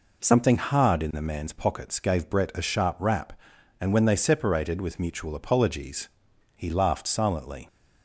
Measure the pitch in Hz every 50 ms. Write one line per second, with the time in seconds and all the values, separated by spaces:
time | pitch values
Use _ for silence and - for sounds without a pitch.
0 | _ _ _ _ - - 120 120 120 131 120 - - - 139 143 131 110 87 78
1 | 80 76 71 76 76 78 78 73 76 78 - - - 104 - - - - - -
2 | - 101 92 90 85 - - 98 92 - - 90 87 - - 107 95 90 87 -
3 | 92 107 110 82 - - - - - - - - _ _ _ _ 92 95 101 110
4 | 110 110 104 92 - - 156 - - 104 87 80 78 85 85 90 95 85 - -
5 | 90 85 - - - 80 76 71 - - 123 127 120 90 73 73 69 67 65 -
6 | - - _ _ _ _ _ _ _ _ _ _ - 85 80 92 95 87 73 -
7 | - - - - 110 104 87 76 65 67 69 65 - - _ _ _ _ _ _